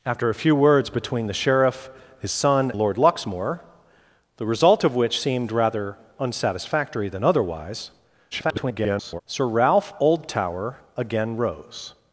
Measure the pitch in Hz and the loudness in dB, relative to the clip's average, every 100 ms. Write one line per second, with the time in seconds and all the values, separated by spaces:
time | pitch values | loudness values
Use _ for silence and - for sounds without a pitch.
0 | 131 120 120 107 160 147 147 143 120 120 | -4 -2 -2 2 2 6 6 6 2 -6
1 | - 123 107 95 143 131 131 - - - | -4 -4 -4 -2 2 4 2 0 -16 -20
2 | - - 127 - 143 139 131 104 107 98 | -20 -12 -8 0 2 2 2 0 0 4
3 | 156 165 - 90 107 165 - _ _ _ | 4 2 -8 -6 -6 -6 -12 _ _ _
4 | _ _ _ _ 110 113 170 208 165 123 | _ _ _ _ -4 4 6 6 4 2
5 | 117 - 143 127 117 113 113 110 101 98 | 0 0 -2 -2 -2 0 0 0 -8 -10
6 | - - 131 - 107 92 - 156 139 117 | -20 -8 -6 -2 -2 -4 -4 -4 -2 -4
7 | 101 95 135 160 92 80 80 110 - _ | -6 0 2 2 0 -6 -10 -12 -14 _
8 | _ _ _ - 165 - 131 110 104 101 | _ _ _ -6 -4 -4 -6 -2 -2 -2
9 | - 85 - - 127 113 131 196 - - | -4 -14 -10 -4 0 2 4 2 0 0
10 | 147 165 - 120 90 87 110 131 _ - | 2 2 -2 -4 -4 -4 -8 -10 _ -8
11 | 113 110 110 113 113 76 - - - - | -4 -2 -4 -2 -4 -4 -14 -16 -18 -20
12 | _ | _